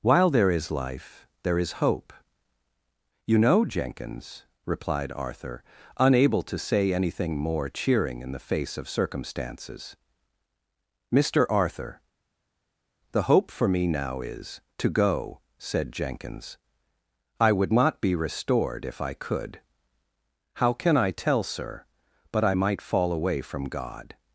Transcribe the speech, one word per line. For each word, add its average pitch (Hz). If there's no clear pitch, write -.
"While 160
there 110
is 82
life 65
there 87
is -
hope, 117
you 110
know, 147
Jenkins," 62
replied 71
Arthur, 64
unable 127
to -
say 98
anything 87
more 76
cheering 71
in 65
the 67
face 76
of 71
circumstances. -
"Mister 139
Arthur, 80
the 104
hope 156
for -
me 90
now 69
is, 57
to 101
go," 80
said 71
Jenkins. 58
"I 110
would 95
not 131
be 92
restored 80
if 62
I 69
could. -
How 120
can 160
I 110
tell, 120
sir, 55
but 107
I 95
might 95
fall 90
away 82
from 69
God? 58